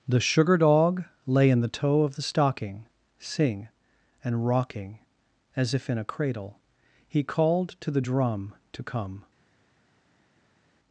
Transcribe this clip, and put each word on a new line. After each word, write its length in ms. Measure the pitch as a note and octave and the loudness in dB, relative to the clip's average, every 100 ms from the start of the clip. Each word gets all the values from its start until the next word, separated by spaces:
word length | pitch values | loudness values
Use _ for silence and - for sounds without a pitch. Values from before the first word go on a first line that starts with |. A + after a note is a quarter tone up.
| - | 2
THE 120 | B2 | 0
sugar 380 | - - D#3+ F3+ | 2 2 4 4
dog 460 | D#3 D3+ E3+ F3+ E3+ _ | 6 6 4 0 -8 _
lay 240 | - C3 C3+ | 0 4 6
in 120 | B2 | 4
the 60 | A#2 | 2
toe 360 | - C#3+ D3 | -2 0 2
of 120 | D3+ | 0
the 60 | C#3 | -4
stocking, 640 | - - C#3 - G#2 G2+ A2+ _ _ _ | -4 0 0 -2 -10 -10 -18 _ _ _
sing 480 | - - C#3+ G2+ A2+ _ _ _ _ _ | -10 -2 0 -2 -10 _ _ _ _ _
And 240 | - A#2 A#2 | -4 -2 0
rocking, 500 | B2+ B2 G#2+ G2 G#2+ _ _ _ _ _ | 0 -2 -8 -12 -16 _ _ _ _ _
As 180 | - B2 | -4 -2
if 160 | B2+ - | -2 -2
in 80 | A2+ | -4
a 80 | |
cradle, 540 | G#2+ - D3 A2+ G2 - _ _ _ _ _ | -4 -4 -4 -4 -10 -16 _ _ _ _ _
he 140 | D3+ | -4
called 520 | C3+ - D#3+ F3 F3+ - | -2 0 2 0 -4 -8
to 100 | - | -4
the 100 | C#3 | -2
drum 540 | B2 C3 B2+ G#2 G2+ - _ | 0 0 0 -2 -8 -16 _
To 100 | - | -14
come. 420 | B2 A#2+ G2 G2 _ _ _ _ _ _ _ _ _ _ _ _ _ _ _ _ _ | -8 -6 -8 -12 _ _ _ _ _ _ _ _ _ _ _ _ _ _ _ _ _